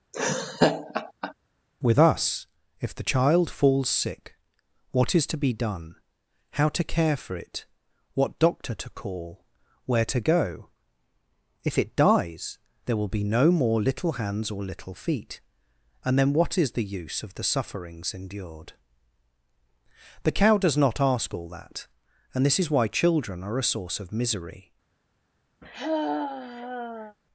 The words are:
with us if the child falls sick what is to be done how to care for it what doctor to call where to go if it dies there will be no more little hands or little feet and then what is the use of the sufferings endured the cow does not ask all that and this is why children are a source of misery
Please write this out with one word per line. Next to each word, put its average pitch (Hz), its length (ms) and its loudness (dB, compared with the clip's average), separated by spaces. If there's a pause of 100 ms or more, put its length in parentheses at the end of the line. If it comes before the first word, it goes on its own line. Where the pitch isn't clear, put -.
(1800)
with 117 160 4
us - 480 4 (340)
if - 140 -6
the - 160 -4
child 151 400 4
falls 135 400 2
sick - 460 -6 (560)
what 127 240 4
is 156 120 4
to 151 100 -4
be 139 140 0
done 95 440 -6 (560)
how 147 160 2
to - 240 -2
care 160 240 2
for 95 200 -8
it - 300 -12 (480)
what 135 240 0
doctor - 380 0
to - 140 -12
call 87 540 -10 (420)
where 117 200 2
to - 140 0
go 110 500 0 (960)
if 135 160 2
it 113 220 0
dies 143 580 2 (260)
there 117 100 0
will 104 180 0
be 104 220 0
no 135 140 6
more 117 320 4
little 143 300 0
hands 107 400 -4
or 101 120 -6
little 95 300 -8
feet - 460 -6 (640)
and 131 120 2
then 139 180 4
what 160 220 2
is 156 160 0
the 117 120 -2
use 95 400 -8
of 98 100 -14
the - 140 -6
sufferings 87 680 -6
endured 92 600 -12 (1500)
the - 160 0
cow 208 200 6
does 165 200 2
not 135 220 4
ask 135 340 2
all 85 140 -8
that 85 400 -14 (440)
and 131 140 2
this 143 140 2
is 160 100 0
why 123 300 2
children 131 420 0
are 104 160 -4
a 131 120 -2
source 92 280 -6
of 92 140 -10
misery 107 600 -4 (2500)